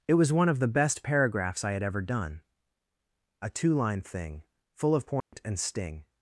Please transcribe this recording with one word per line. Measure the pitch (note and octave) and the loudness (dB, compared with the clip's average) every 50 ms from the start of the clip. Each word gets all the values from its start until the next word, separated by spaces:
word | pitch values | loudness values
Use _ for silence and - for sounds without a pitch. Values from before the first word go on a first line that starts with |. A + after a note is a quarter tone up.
| _ | _
It | - D#3+ | 4 4
was | E3+ E3+ C#3 D3+ | 6 6 4 6
one | E3 F3 F3 | 4 4 4
of | D#3 B2+ | 4 2
the | C3 | 0
best | A#2+ A2+ D3 D3 D3 - - - | 2 4 2 2 2 0 -4 -4
paragraphs | C3+ D3 C#3+ C3+ A#2+ G#2+ G#2 F#2 F2+ F#2 - - | 0 2 2 2 2 2 -2 -2 -2 -4 -4 -4
I | G2+ | -2
had | G2+ G2 G2+ | -2 -2 -2
ever | G2+ F#2+ G#2 | -2 -2 -4
done. | F#2+ F2+ B2 A#2 F2+ D#2 D#2 D#2+ _ _ _ _ _ _ _ _ _ _ _ _ _ _ _ _ _ _ _ _ | -4 -2 -4 -4 -4 -6 -8 -12 _ _ _ _ _ _ _ _ _ _ _ _ _ _ _ _ _ _ _ _
A | - G#2+ | -12 -10
two | _ - - E3 D#3 | _ -2 0 2 2
line | C#3+ A#2+ A2 G#2 F#2+ | 2 2 0 -2 -4
thing, | F#2 - - F#2 E2+ D#2+ D2+ D2+ - _ _ _ _ _ _ | -6 -8 -8 -8 -8 -8 -10 -14 -16 _ _ _ _ _ _
full | - - D3+ D#3 | -2 0 0 0
of | D3 - | 0 0
point | - C#3+ C3+ - _ - - - | -2 -6 -6 -6 _ -20 -12 -8
and | G#2+ G#2 F2+ | -6 -6 -4
sting. | - - - A2 F#2+ E2 D#2 D#2 D2+ _ _ _ | -6 -6 -6 -6 -6 -6 -8 -12 -16 _ _ _